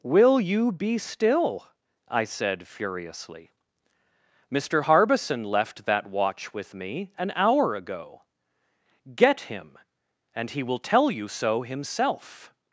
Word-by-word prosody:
"Will 265 +2 +7
you 220 +3 +1
be 210 +5 -2
still?" 230 +8 0 0.4
I 115 -2 0
said 95 -4 -4
furiously. 90 -5 -10 1.0
"Mister 145 +2 0
Harbison 155 - +4
left 105 +1 -2
that 105 -1 +1
watch 100 -1 -3
with 105 -2 -10
me 135 - -9
an 180 +3 -3
hour 230 +10 +3
ago. - - -11 0.9
Get 275 - +4
him, 85 -9 -12 0.6
and 115 0 -6
he 140 -1 -4
will 125 0 -3
tell 260 +7 +4
you 105 - -7
so 110 +4 -2
himself!" 130 +3 -5
135 Hz, 125 wpm, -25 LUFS, -, 1.0 s, Will